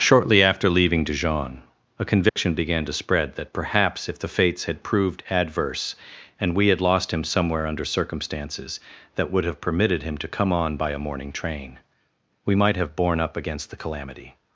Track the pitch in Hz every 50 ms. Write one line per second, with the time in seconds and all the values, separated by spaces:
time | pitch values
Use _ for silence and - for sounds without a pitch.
0 | - - 139 127 - - 110 98 95 95 95 - - 95 87 90 90 85 85 82
1 | 76 73 76 71 82 80 78 76 69 64 65 65 - _ _ _ _ _ _ -
2 | 104 - 110 101 87 90 _ - - 92 80 80 82 78 85 80 78 71 73 -
3 | - - 92 85 78 69 - - 76 - - - - - - 104 101 90 - -
4 | - - 85 - - 92 - - 95 90 87 - - - 101 - _ - - 101
5 | 98 92 87 - - - 95 90 90 80 80 87 76 67 65 - - - - -
6 | - - - - - - _ _ 104 90 85 98 101 101 95 87 92 90 92 92
7 | - - - 80 78 - - 98 87 85 82 80 78 78 76 71 73 - - 92
8 | 82 - - 78 - - 80 76 73 73 - - 67 - - - - - - -
9 | - _ _ - - - 92 95 82 87 82 - - 90 82 87 104 104 92 80
10 | 71 82 76 71 - 76 - - 104 95 90 87 82 78 76 71 80 76 73 71
11 | 73 73 71 67 69 71 69 - - 82 78 73 67 65 65 - _ _ _ _
12 | _ _ _ _ _ _ _ _ _ 104 98 98 101 104 98 85 87 76 - -
13 | 90 87 85 82 82 78 - 85 73 82 78 73 - - - - - 82 78 73
14 | 69 67 65 - 69 - _ _ _ _ _